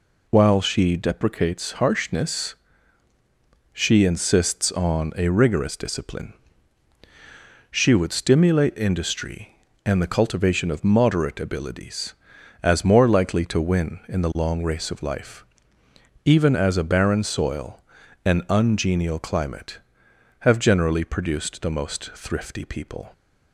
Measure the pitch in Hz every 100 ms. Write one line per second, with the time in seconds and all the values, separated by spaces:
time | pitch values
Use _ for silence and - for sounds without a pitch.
0 | _ _ _ 107 104 98 - - 90 87
1 | 87 - 113 - 85 90 - - 127 220
2 | - 120 156 - - - _ _ _ _
3 | _ _ _ _ _ _ _ - - 107
4 | 95 85 - 95 87 - - - 87 80
5 | 78 - 87 92 127 90 69 - - -
6 | - - - - _ _ _ _ _ _
7 | _ - - - - - _ - - 110
8 | 82 - - 135 175 156 143 - 104 85
9 | 82 - 60 - - _ _ _ - 95
10 | 90 - 113 95 92 90 90 78 101 107
11 | 120 95 76 - 82 71 67 62 - -
12 | - _ _ - - _ - 85 95 110
13 | 127 101 92 87 85 85 80 92 80 92
14 | - 92 85 82 80 82 82 78 - -
15 | 71 69 - - _ _ _ _ _ _
16 | _ _ - 156 151 110 95 90 82 90
17 | 101 104 104 - 73 71 62 - _ -
18 | - _ 95 87 - 101 117 107 98 90
19 | 85 80 - 90 73 57 - - _ _
20 | _ _ _ _ 123 113 117 95 82 82
21 | 82 - 87 76 - - 87 78 76 -
22 | - - - 80 - 107 - - - -
23 | - _ _ _ _